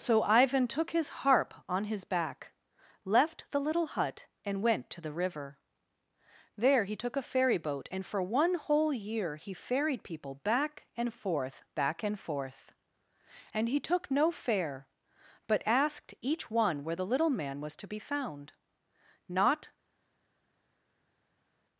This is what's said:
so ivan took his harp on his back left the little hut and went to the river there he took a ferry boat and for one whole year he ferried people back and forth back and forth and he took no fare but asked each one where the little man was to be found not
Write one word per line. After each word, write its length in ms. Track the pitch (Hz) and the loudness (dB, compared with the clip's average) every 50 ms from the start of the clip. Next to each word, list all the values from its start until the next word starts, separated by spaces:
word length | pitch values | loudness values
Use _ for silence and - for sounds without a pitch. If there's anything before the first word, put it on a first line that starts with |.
| - | 2
so 200 | - 226 220 - | 2 2 2 4
ivan 440 | - 214 233 269 254 269 262 254 | 6 6 6 6 6 4 2 0
took 220 | 233 - 277 330 320 | 2 0 -2 -2 0
his 200 | - 339 294 - - - | 0 -2 -2 -2 -8 -2
harp 320 | - 277 262 185 131 - - - - - | 4 4 4 4 4 0 -8 -20 -6 -2
on 140 | 180 190 214 | -2 -2 -2
his 220 | 202 220 196 - | -2 -4 -6 -4
back 480 | _ 190 175 165 143 131 _ - - _ _ _ _ _ _ - - - _ _ | _ -2 0 0 -2 -6 _ -18 -20 _ _ _ _ _ _ -20 -20 -20 _ _
left 400 | 185 202 233 294 320 - - - _ | 4 4 4 4 4 -2 -14 -12 _
the 100 | - 285 | -2 -2
little 240 | 277 302 311 339 330 | 0 2 0 0 0
hut 400 | 294 - 208 160 135 - - - _ _ _ _ | 0 0 0 0 0 -2 -8 -20 _ _ _ _
and 200 | 208 196 196 196 | -6 -4 0 2
went 260 | 233 214 143 127 _ | 2 0 0 -2 _
to 120 | - - | -12 -8
the 100 | 156 151 | -8 -6
river 480 | 147 165 180 185 175 151 143 139 143 _ _ _ _ _ _ _ _ _ _ _ _ _ _ _ - - - _ _ | -2 -2 -2 -2 -2 -4 -8 -8 -12 _ _ _ _ _ _ _ _ _ _ _ _ _ _ _ -20 -20 -20 _ _
there 280 | - 214 269 285 240 196 | 2 4 4 4 4 2
he 100 | 185 214 | 0 -4
took 200 | 202 - 240 - | -4 -4 -4 -4
a 60 | 277 | -4
ferry 380 | 254 - - 254 262 262 226 170 | -6 0 0 2 4 4 2 2
boat 280 | - 156 143 139 - - | 0 -2 -4 -4 -4 -6
and 140 | - 190 185 | -6 -6 -6
for 160 | - - 202 | -2 -2 -2
one 320 | 180 185 220 262 320 359 359 | -2 0 2 2 2 2 2
whole 400 | 311 - - 294 302 311 311 294 | -2 2 2 4 4 4 2 0
year 420 | 226 196 208 226 226 196 160 147 | -2 -4 -2 -2 -2 -2 -2 -4
he 180 | 151 - 208 185 | -6 -8 -10 -10
ferried 500 | - - - 240 269 294 311 277 208 _ | -10 -4 -2 -2 0 0 0 -2 -4 _
people 320 | - 170 - - 139 139 | -10 -10 -8 -6 -10 -10
back 520 | 139 _ 202 226 262 294 302 _ - - _ _ | -4 _ 0 2 2 0 -2 _ -14 -20 _ _
and 180 | - 240 240 - | -4 -4 -4 -4
forth 500 | - - 202 170 143 131 135 - - - _ _ | -4 -2 -2 0 0 -2 -4 -6 -14 -20 _ _
back 280 | 165 139 143 165 - | -2 0 0 -2 -2
and 160 | - 202 214 196 | -4 -4 -4 -4
forth 560 | - - 151 139 135 131 - - - - _ _ _ _ _ _ _ _ _ _ _ _ - - - - - | -6 -4 -4 -4 -4 -6 -10 -16 -20 -20 _ _ _ _ _ _ _ _ _ _ _ _ -20 -20 -20 -6 -4
and 160 | 214 226 233 | -2 -2 0
he 100 | 254 285 | 0 -2
took 300 | - - 339 349 - - | 0 0 0 -2 0 0
no 200 | 262 285 302 339 | 2 2 2 2
fare 560 | 320 - - - 220 196 170 147 135 131 139 _ _ _ _ _ _ _ - - - _ _ | 0 -2 -2 0 0 0 0 -2 -4 -6 -10 _ _ _ _ _ _ _ -20 -20 -20 _ _
but 160 | - 135 - - | 0 0 0 2
asked 480 | - 233 262 285 302 - - _ - - _ | 2 2 2 2 0 -4 -8 _ -18 -18 _
each 300 | - 254 311 330 - - | -2 -2 -2 -2 -4 -2
one 340 | 214 226 226 190 151 143 143 | 0 2 2 2 0 -2 -4
where 120 | 160 165 | -4 -4
the 100 | 165 185 | -4 -2
little 240 | 196 240 285 320 320 | -2 0 2 2 2
man 320 | 269 190 147 139 139 143 | 2 0 -2 -4 -4 -6
was 120 | 147 151 - | -6 -8 -8
to 100 | - - | -10 -10
be 120 | 175 214 214 | -8 -8 -10
found 540 | - - 285 285 277 196 147 143 143 - _ _ _ _ _ _ _ _ _ _ _ - _ _ _ | -6 -4 -4 -4 -4 -6 -8 -10 -14 -16 _ _ _ _ _ _ _ _ _ _ _ -20 _ _ _
not 440 | - 175 185 196 233 294 - - - _ _ _ _ _ _ _ _ _ _ _ _ _ _ _ _ _ _ _ _ _ _ _ _ _ _ _ _ _ _ _ _ _ _ _ _ _ _ _ _ _ | -4 0 2 4 4 2 0 -4 -20 _ _ _ _ _ _ _ _ _ _ _ _ _ _ _ _ _ _ _ _ _ _ _ _ _ _ _ _ _ _ _ _ _ _ _ _ _ _ _ _ _